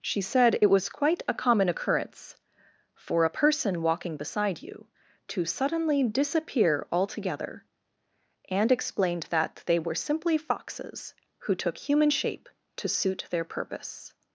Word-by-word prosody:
She 200 - -1
said 240 +5 +4
it 205 -2 +6
was 195 0 +4
quite 300 +4 0
a - - 0
common 225 -7 +3
occurrence 175 - -2 0.6
for 165 -1 0
a 160 - +4
person 245 - +2
walking 165 0 -1
beside 195 - -3
you 410 +6 -13 0.4
to 190 -3 -1
suddenly 285 - 0
disappear 260 - +1
altogether, 190 +4 -3 0.8
and 210 +6 +2
explained 195 -10 +1
that 160 -1 -1
they 170 - +3
were 165 0 -3
simply 315 - 0
foxes 310 - -6 0.3
who - - -1
took - - -3
human 295 +1 +3
shape 295 0 -1 0.3
to - - -4
suit 190 -1 0
their 170 -1 -1
purpose. - - -8
210 Hz, 140 wpm, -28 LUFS, 175-290 Hz, 0.8 s, it